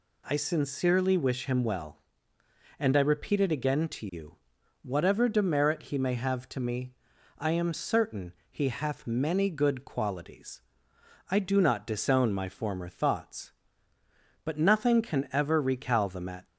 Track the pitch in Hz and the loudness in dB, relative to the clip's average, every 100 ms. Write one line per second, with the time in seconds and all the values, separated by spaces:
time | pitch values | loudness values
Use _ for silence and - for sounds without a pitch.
0 | _ _ - 147 - 165 139 - 175 185 | _ _ -4 -4 0 -2 -2 0 2 2
1 | 185 190 131 127 - 127 117 92 78 - | 2 2 2 0 0 0 0 -2 -6 -14
2 | _ _ _ _ _ _ - - 143 139 | _ _ _ _ _ _ -20 -2 2 4
3 | 143 147 - 202 196 147 131 139 160 - | 2 0 0 0 2 2 0 0 -2 -6
4 | 104 85 76 - _ _ _ _ 131 139 | -8 -10 -12 -18 _ _ _ _ -4 0
5 | 175 202 240 208 190 147 147 156 - 143 | 2 2 2 2 2 2 2 0 -4 -2
6 | 131 123 131 127 - 131 123 123 127 _ | 0 0 -2 -4 -6 -6 -4 -4 -8 _
7 | _ _ _ _ 156 170 170 160 - 226 | _ _ _ _ -2 0 -2 -4 0 0
8 | 220 104 90 - _ - 135 - 151 143 | 0 -4 -8 -12 _ -2 -2 -2 -4 -4
9 | - 117 147 190 196 147 147 131 - - | -4 -2 0 0 -2 2 0 0 -8 -4
10 | 107 92 - - - - _ _ _ _ | -4 -4 -12 -18 -18 -20 _ _ _ _
11 | - - - 202 185 196 165 107 - 107 | -20 -20 -2 -2 2 4 4 2 -2 -4
12 | - 131 120 98 95 - 110 92 90 - | 2 4 4 0 -4 -4 -4 -4 -6 -2
13 | 147 95 - - - _ _ _ _ _ | 0 0 -6 -16 -16 _ _ _ _ _
14 | _ _ _ _ - 151 170 214 240 233 | _ _ _ _ -8 0 2 4 4 2
15 | 226 135 139 139 143 160 131 127 - 117 | 2 -2 0 -2 2 2 2 -2 0 0
16 | 101 90 90 90 _ | 0 -4 -6 -8 _